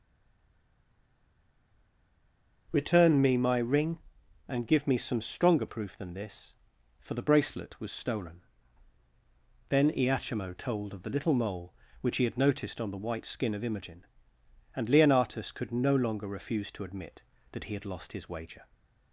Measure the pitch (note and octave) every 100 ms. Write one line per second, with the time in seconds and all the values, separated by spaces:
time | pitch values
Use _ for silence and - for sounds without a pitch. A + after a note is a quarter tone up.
0 | _ _ _ _ _ _ _ _ _ _
1 | _ _ _ _ _ _ _ _ _ _
2 | _ _ _ _ _ _ - C#3+ C#3+ E3+
3 | E3+ C#3+ C3+ B2+ B2 B2 A#2+ C#3+ D#3+ E3
4 | - _ _ _ - B2+ A#2 D#3 C#3+ B2
5 | - A#2+ - - F3 D#3+ A2 - G#2 -
6 | F#2 F2 G#2 - - _ _ _ _ _
7 | - A#2 - D3+ C#3 F#2 E2+ - G2+ -
8 | - A2 F2 E2+ _ _ _ _ - _
9 | _ _ _ _ _ _ _ C#3 C#3+ -
10 | B2+ C3+ - A2+ F#2+ F2+ - G#2+ G#2 G2
11 | A2 C3+ E3 C3 A2+ F2+ F2 _ _ -
12 | B2+ - A#2+ A#2 C#3 C#3 G2+ - G#2+ F#2+
13 | G#2+ A2+ - - A#2+ G#2 A#2 G#2 - F2
14 | _ _ _ _ _ - _ - A2+ D3
15 | D3+ C3 B2 - - - A#2+ A#2+ C3+ C#3
16 | A#2+ G#2+ G2 G2 - A2 G2+ - F#2+ G2
17 | E2+ - _ _ _ - - G#2 G2+ F2+
18 | - F#2+ - E2+ E2 - - _ _ _
19 | _